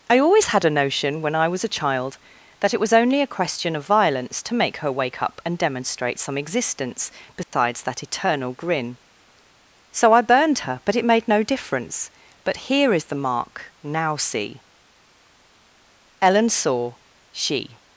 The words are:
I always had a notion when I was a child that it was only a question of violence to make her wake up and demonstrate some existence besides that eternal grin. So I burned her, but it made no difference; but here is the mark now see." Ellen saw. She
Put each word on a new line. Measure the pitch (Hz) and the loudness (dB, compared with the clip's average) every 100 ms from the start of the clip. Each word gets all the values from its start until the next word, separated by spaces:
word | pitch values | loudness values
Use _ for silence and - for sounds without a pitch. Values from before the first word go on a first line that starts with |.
| - | 4
I | 247 | 4
always | 302 427 403 | 6 6 4
had | 202 | 2
a | 165 | 4
notion | 147 139 - 143 151 | 2 0 0 -2 -2
when | 156 | -2
I | 160 160 | 0 0
was | 185 | 0
a | 220 | -4
child | - 147 131 131 - _ - _ _ | -2 -2 -2 -4 -10 _ -20 _ _
that | 202 | 0
it | - | 0
was | 202 | 4
only | 226 240 277 | 4 4 2
a | 277 | -2
question | - 170 - 175 | -2 -4 -2 -4
of | 156 | -4
violence | 143 208 185 131 123 - | 2 4 4 0 -6 -10
to | - | -4
make | 240 151 - | -2 -2 -2
her | 151 | -4
wake | 131 127 - | -2 -4 -4
up | - - | -6 -4
and | 165 175 | -6 -2
demonstrate | 165 131 127 - 123 - | -2 -2 -8 -4 -4 -4
some | - 139 | -6 -6
existence | 151 220 - - 127 - - - - - | -4 -4 -4 -6 -8 -6 -10 -12 -18 -12
besides | 175 147 120 120 | -6 0 0 -2
that | - 120 | -8 -8
eternal | - - 185 147 127 | -10 -4 -2 -2 -4
grin. | 127 170 156 120 127 _ _ _ _ _ _ _ _ _ | -6 -4 -2 -4 -12 _ _ _ _ _ _ _ _ _
So | - 226 | 2 6
I | 233 | 6
burned | 226 247 320 262 | 6 4 4 0
her, | - 127 | -2 -4
but | - | -2
it | 220 | 0
made | 240 226 233 | 2 2 4
no | 208 | 0
difference; | 214 269 - 131 117 - - _ _ _ | 2 -4 -2 -4 -4 -10 -10 _ _ _
but | - - - | -8 -6 -2
here | 277 277 | 2 2
is | 175 | 2
the | - 143 | -2 -4
mark | 139 120 - - - _ | -2 -4 -6 -12 -20 _
now | 147 156 160 | -6 -4 -2
see." | 147 - 117 104 - _ _ _ _ _ _ _ _ _ _ _ _ _ _ _ _ | -2 -4 -4 -6 -10 _ _ _ _ _ _ _ _ _ _ _ _ _ _ _ _
Ellen | 185 202 233 | 4 4 2
saw. | - 151 123 120 120 _ _ _ | 0 -2 -2 -4 -10 _ _ _
She | - - 147 - - _ | -8 -4 -4 -6 -18 _